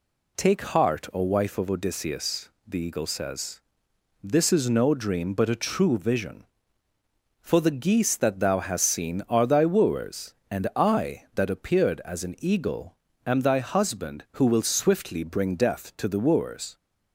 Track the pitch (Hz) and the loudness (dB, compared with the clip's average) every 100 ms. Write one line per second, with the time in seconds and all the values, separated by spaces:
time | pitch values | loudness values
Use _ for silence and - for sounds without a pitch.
0 | _ _ _ - 185 202 - 160 117 - | _ _ _ 0 2 2 0 2 2 0
1 | - 95 92 101 101 - 95 92 95 - | -6 -4 0 0 0 -4 -2 -2 -2 -4
2 | 82 67 - - - _ - 95 85 78 | -6 -6 -6 -8 -12 _ -8 -6 -4 -6
3 | 80 - 69 65 - - _ _ _ _ | -6 -6 -6 -8 -10 -12 _ _ _ _
4 | _ _ 98 139 - 170 123 113 131 143 | _ _ 0 2 4 2 4 4 4 2
5 | 107 87 87 98 113 117 - - 190 113 | 0 -2 -2 0 0 0 -4 2 2 2
6 | 110 123 87 - _ _ _ _ _ _ | 0 -2 -4 -14 _ _ _ _ _ _
7 | _ _ _ _ - 170 160 139 160 226 | _ _ _ _ 2 4 4 0 0 2
8 | 208 - 113 95 98 95 90 90 - - | 2 2 0 2 2 2 0 -2 0 0
9 | 82 90 - 117 120 147 160 202 147 69 | -4 -6 0 2 4 4 4 4 2 0
10 | 52 - - _ _ 98 98 - 190 208 | -6 -12 -16 _ _ -4 -2 2 2 2
11 | 73 69 _ - 95 92 - 185 139 78 | -2 -8 _ -2 -2 -2 0 2 2 -2
12 | - 87 90 - 175 202 104 60 85 _ | -8 -8 -8 -6 -2 0 -2 -6 -10 _
13 | _ _ - 131 131 131 123 190 208 101 | _ _ -2 0 2 0 0 0 0 -4
14 | 78 73 - - 127 113 - - - 190 | -10 -10 -16 0 2 2 2 0 2 0
15 | - 87 82 98 95 87 120 82 - - | -2 -6 -4 -2 -2 2 0 0 -12 -6
16 | 104 101 127 151 64 57 - - _ _ | -2 0 2 0 -2 -10 -14 -16 _ _
17 | _ | _